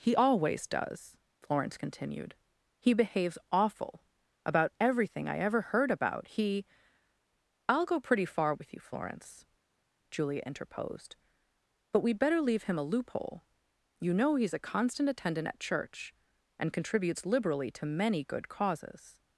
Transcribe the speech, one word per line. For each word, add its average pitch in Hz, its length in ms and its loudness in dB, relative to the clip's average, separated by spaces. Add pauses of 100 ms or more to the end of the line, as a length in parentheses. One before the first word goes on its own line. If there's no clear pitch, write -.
"He 233 140 4
always 226 520 4
does," - 520 -6 (240)
Florence - 360 -2
continued. 143 580 -8 (440)
"He 247 140 4
behaves 196 440 2 (140)
awful - 480 0 (460)
about 160 340 2
everything 226 480 0
I 147 120 -4
ever 208 340 0
heard 254 180 2
about. 104 380 -2
He" 202 400 -2 (1000)
"I'll 311 180 2
go 339 120 0
pretty 202 280 2
far 151 260 0
with - 220 -8
you, - 60 -14
Florence," - 680 -10 (640)
Julia 143 360 -2
interposed, - 720 -10 (760)
"but 208 120 4
we'd 226 160 2
better 320 220 4
leave 233 220 2
him 175 160 0
a 147 40 0
loophole. 175 580 -4 (580)
You 175 140 0
know 277 240 4
he's 226 160 0
a 160 80 -4
constant 247 480 0
attendant 165 400 -2
at - 100 -10
church - 560 -6 (420)
and 160 140 -2
contributes 180 540 -2
liberally 170 480 0
to - 120 -8
many 165 380 0
good - 240 -6
causes." - 720 -6 (200)